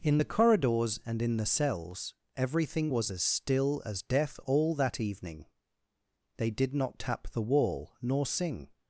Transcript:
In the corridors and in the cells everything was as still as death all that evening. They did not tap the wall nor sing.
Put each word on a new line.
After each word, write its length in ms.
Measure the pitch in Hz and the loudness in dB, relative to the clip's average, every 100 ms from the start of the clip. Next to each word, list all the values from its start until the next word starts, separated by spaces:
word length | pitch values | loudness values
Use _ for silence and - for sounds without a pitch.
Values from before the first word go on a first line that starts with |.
In 160 | 151 147 | 4 2
the 80 | |
corridors 720 | 147 - 233 208 131 117 117 104 | 2 4 6 6 4 2 0 -2
and 180 | - 117 | -4 -2
in 140 | 117 113 | 0 0
the 100 | 107 | 0
cells 680 | - 147 92 82 90 - _ _ - | 0 0 -2 -6 -10 -12 _ _ -4
everything 540 | 127 156 160 165 156 | -2 0 -2 -2 0
was 220 | 123 107 | 0 -2
as 140 | 92 | -2
still 580 | - - - 135 139 143 | -2 -2 0 0 2 -2
as 200 | - 98 | -6 -10
death 340 | - 135 151 - - | -2 0 0 -6 0
all 300 | 139 156 147 | 2 2 2
that 240 | 131 - | 0 0
evening. 460 | 107 98 85 78 - _ _ _ _ _ _ _ _ - | -4 -4 -10 -10 -16 _ _ _ _ _ _ _ _ -4
They 160 | 113 | -2
did 200 | 107 131 | 0 0
not 280 | 143 131 - | 0 -2 -4
tap 300 | - 120 - | -4 -4 -4
the 120 | - | -4
wall 560 | 110 143 113 73 76 _ | 2 2 2 -2 -8 _
nor 240 | 120 135 139 | -2 -2 -2
sing. 440 | - 175 95 69 _ | -2 -4 -6 -12 _